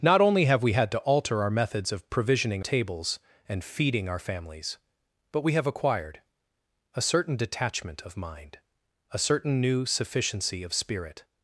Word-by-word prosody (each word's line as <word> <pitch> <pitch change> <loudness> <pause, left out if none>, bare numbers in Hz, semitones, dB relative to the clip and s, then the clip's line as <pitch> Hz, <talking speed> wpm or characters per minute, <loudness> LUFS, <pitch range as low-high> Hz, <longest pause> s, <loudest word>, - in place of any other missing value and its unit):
Not 180 +5 +8
only 200 -4 +7
have 135 -2 +5
we 120 -3 +4
had 105 - +3
to - - 0
alter 135 -6 +2
our 100 - 0
methods 105 -3 -1
of 100 -3 -8
provisioning 120 -5 +1
tables 95 -7 -2 0.3
and 100 -3 -5
feeding 120 - -1
our 90 0 -4
families, 80 -4 -7 0.5
but 150 - -1
we 160 +1 +2
have 160 -2 +2
acquired 120 - -1 0.7
a - - -3
certain 165 -4 +2
detachment 115 -4 -4
of - - -16
mind, 80 -5 -12 0.5
a - - -5
certain 145 -3 +2
new 130 0 +2
sufficiency 105 -7 -1
of 85 -1 -10
spirit." 90 -9 -3
115 Hz, 165 wpm, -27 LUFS, 95-140 Hz, 0.7 s, Not